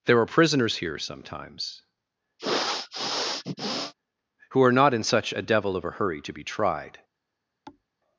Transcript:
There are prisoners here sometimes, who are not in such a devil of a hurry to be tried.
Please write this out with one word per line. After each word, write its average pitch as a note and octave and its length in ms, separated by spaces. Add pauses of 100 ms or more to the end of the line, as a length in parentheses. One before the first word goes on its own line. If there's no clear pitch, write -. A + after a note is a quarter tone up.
There A#2+ 120
are A#2 80
prisoners D3 520
here E2 200
sometimes, C#2+ 840 (2750)
who C3 120
are B2 100
not C3+ 220
in A2 80
such - 300
a G#2+ 100
devil G2 360
of F2 80
a E2+ 80
hurry E2+ 280
to - 120
be D#2 120
tried. D#2+ 540 (1200)